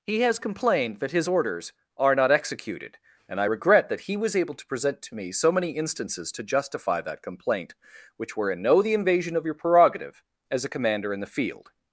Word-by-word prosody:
He 215 +2 -1
has 230 -2 +3
complained 205 - -1
that 135 - -4
his 170 -1 0
orders 175 - -1 0.2
are 135 0 +4
not 135 0 +4
executed, 150 +1 -1 0.3
and 90 - -6
I 100 - +2
regret 140 - +5
that - - -5
he 195 - -5
was 210 -1 -2
able 170 -5 0
to - - -16
present 140 +2 -3
to - - -12
me 95 -4 -9
so 160 +12 +4
many 175 -2 -1
instances 155 - -5
to 120 - -9
justify 140 +6 -2
that - - -10
complaint, - - -5 0.4
which - - -9
were 100 -2 -1
in 90 - -6
no - - +6
the 220 +1 +1
invasion 180 -4 +1
of 165 -1 -1
your 155 -1 -3
prerogative 170 +2 +4 0.3
as 130 -1 -1
a 140 - -4
commander 105 -7 -2
in 100 - -5
the 100 - -7
field. - - -6
150 Hz, 210 wpm, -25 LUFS, 110-185 Hz, 0.4 s, no